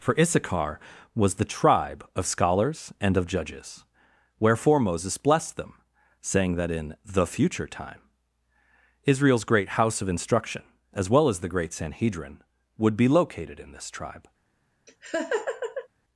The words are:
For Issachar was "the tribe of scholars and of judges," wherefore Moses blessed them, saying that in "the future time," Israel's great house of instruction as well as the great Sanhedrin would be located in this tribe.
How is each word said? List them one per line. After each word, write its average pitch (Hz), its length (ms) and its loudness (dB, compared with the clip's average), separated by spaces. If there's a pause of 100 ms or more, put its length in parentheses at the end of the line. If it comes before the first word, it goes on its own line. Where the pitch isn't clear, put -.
For 127 180 0
Issachar 82 600 0 (340)
was 98 220 2
"the - 180 -2
tribe 87 500 2 (120)
of 92 100 -4
scholars 101 760 0
and 95 160 2
of 90 180 0
judges," 78 500 -8 (560)
wherefore 117 400 4
Moses 92 400 -2
blessed 151 380 0
them, - 180 -12 (440)
saying 92 360 0
that 85 160 -2
in 78 240 -6 (100)
"the 92 220 0
future - 400 -2
time," - 340 -14 (1000)
Israel's 135 400 4
great 104 340 2
house 110 240 2
of 98 80 -2
instruction - 540 -2 (280)
as 98 160 -4
well 139 220 4
as 90 120 -2
the 87 120 -6
great 85 180 -4
Sanhedrin 78 680 -6 (380)
would 107 180 2
be 120 100 4
located 131 520 0
in 71 140 -20
this - 180 -16
tribe. - 360 -12 (1900)